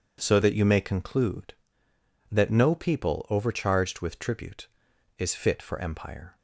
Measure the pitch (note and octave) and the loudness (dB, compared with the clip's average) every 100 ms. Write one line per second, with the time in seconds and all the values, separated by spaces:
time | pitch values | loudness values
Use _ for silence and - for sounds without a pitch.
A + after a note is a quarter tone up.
0 | _ - - G#2 G#2 G#2 G2+ G2+ - F#2+ | _ -10 2 4 4 4 4 4 2 -6
1 | - C3+ A2+ F#2 - _ _ _ _ _ | -2 -2 -2 -4 -12 _ _ _ _ _
2 | _ _ _ G#2 G2+ A2 C3+ E3 - D3+ | _ _ _ 0 4 4 4 2 -2 -2
3 | E2+ - - G#2 A2+ - G2+ F#2+ F#2 - | -2 -2 -2 -2 -2 -4 0 0 0 -4
4 | E2+ - - A#2 - - - _ _ _ | -8 -6 -8 -8 -10 -16 -20 _ _ _
5 | _ _ F2+ - G#2+ - - - E2+ D#2+ | _ _ -6 -2 -2 -2 -6 -8 -8 -8
6 | - C#2 F2 _ | -12 -14 -18 _